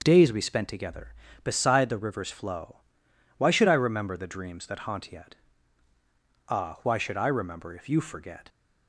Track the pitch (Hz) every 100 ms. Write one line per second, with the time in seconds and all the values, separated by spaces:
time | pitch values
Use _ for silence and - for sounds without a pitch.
0 | 156 175 156 107 - 113 101 98 95 -
1 | - - - - - - 143 131 127 110
2 | 107 101 95 - 101 87 80 - _ _
3 | _ _ _ _ 143 175 208 151 123 107
4 | 101 90 90 95 90 87 - 101 - 98
5 | - 85 - - _ _ _ _ _ _
6 | _ _ _ _ - 110 85 - 123 113
7 | - 98 123 131 92 82 85 87 - 156
8 | - 78 82 82 - _ _ _